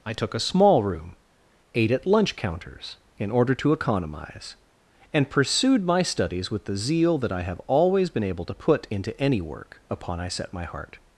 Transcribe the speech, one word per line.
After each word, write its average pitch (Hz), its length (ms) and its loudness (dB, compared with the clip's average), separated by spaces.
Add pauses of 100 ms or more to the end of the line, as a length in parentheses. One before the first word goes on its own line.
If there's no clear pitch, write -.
I 110 80 -6
took 113 200 -4
a 117 60 -2
small 180 440 6
room, 87 340 -4 (580)
ate 113 160 4
at 131 140 0
lunch 202 300 4
counters, - 640 -8 (200)
in 101 120 -4
order 123 260 2
to 143 160 0
economize, 87 840 -4 (580)
and 143 160 2
pursued 247 540 2
my 175 180 2
studies 90 480 -2
with 107 160 -6
the 101 100 -4
zeal 160 440 2
that 110 120 -2
I 90 120 -4
have 87 240 -6
always 180 420 2
been 113 140 -2
able 90 220 -4
to - 80 -8
put - 360 0
into 101 320 -6
any 135 200 2
work 69 500 -12
upon 90 280 -6
I 90 100 -6
set - 240 -8
my 90 120 -6
heart. - 340 -12 (200)